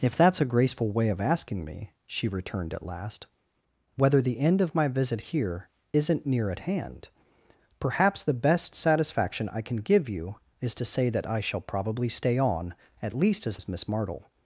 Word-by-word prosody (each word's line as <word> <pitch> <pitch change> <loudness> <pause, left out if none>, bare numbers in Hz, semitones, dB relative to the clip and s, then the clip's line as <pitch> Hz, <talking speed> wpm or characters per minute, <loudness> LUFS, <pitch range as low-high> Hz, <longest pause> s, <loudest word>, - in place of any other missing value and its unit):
If 125 -2 0
that's 180 0 +5
a - - +4
graceful 120 -2 +2
way 115 +1 +1
of 100 - -3
asking 130 - 0
me," 75 0 -13 0.2
she - - -3
returned 95 -3 -6
at - - -9
last," 90 +4 -10 0.7
whether 135 +1 +5
the 125 -3 -2
end 165 +7 +3
of 180 -5 0
my 155 -2 +2
visit 130 -4 -2
here 95 - -4 0.2
isn't 150 +1 +1
near 120 -7 -1
at 90 - -7
hand, 185 -1 -6 0.7
perhaps 195 +2 +2
the 150 - 0
best 150 +8 +3
satisfaction 155 -8 +3
I 110 - -6
can 120 +2 -6
give 150 - +2
you 95 0 -8 0.2
is 125 -3 +1
to 120 - -1
say 125 +1 +6
that 115 - -4
I 110 0 -2
shall 105 - -3
probably 110 +5 -4
stay 125 +2 +2
on 90 -10 -1 0.3
at - - -7
least 200 - +2
as 100 -3 -2
as 100 - -5
Miss 90 -2 -2
Martle. 105 -1 -5
120 Hz, 190 wpm, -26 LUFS, 105-150 Hz, 0.7 s, say